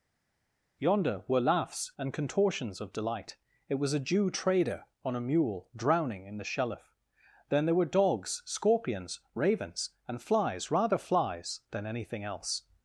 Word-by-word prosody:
Yonder 185 +6 +2
were 130 0 +3
laughs 160 +7 +1
and 135 -1 -4
contortions 145 - 0
of 100 -2 -10
delight: 110 -1 -5 0.3
it 140 - 0
was 140 +1 0
a 150 - +2
Jew 185 +8 +2
trader 185 -1 +1 0.2
on 130 -1 -1
a - - -2
mule 120 - +1
drowning 120 - +1
in 100 +1 -10
the 100 - -8
Shelliff. - - -3 0.6
Then 145 +1 +3
there 165 +1 +4
were 175 -1 +4
dogs, 195 - +2
scorpions, 220 - +1
ravens, - - 0
and 120 -1 -6
flies 210 - +1
rather - - +4
flies 85 0 0
than 105 - -5
anything 110 -1 -6
else. 105 - -3
135 Hz, 150 wpm, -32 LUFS, 110-180 Hz, 0.6 s, there